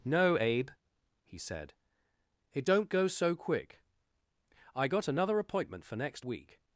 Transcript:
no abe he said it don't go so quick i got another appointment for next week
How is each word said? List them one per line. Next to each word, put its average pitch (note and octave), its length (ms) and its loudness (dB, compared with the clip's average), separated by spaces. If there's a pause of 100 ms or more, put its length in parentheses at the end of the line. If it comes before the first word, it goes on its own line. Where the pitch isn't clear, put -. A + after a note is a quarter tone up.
no E3+ 360 4
abe A#2 320 2 (520)
he - 140 -18
said D#2 380 -10 (760)
it C#3 120 -4
don't G3 240 4
go F#3 220 0
so E3+ 260 0
quick - 440 -4 (920)
i C3+ 140 0
got F#3 220 0
another F#3+ 300 0
appointment C3+ 440 -4
for - 140 -10
next C3 280 -6
week A2 380 -10 (140)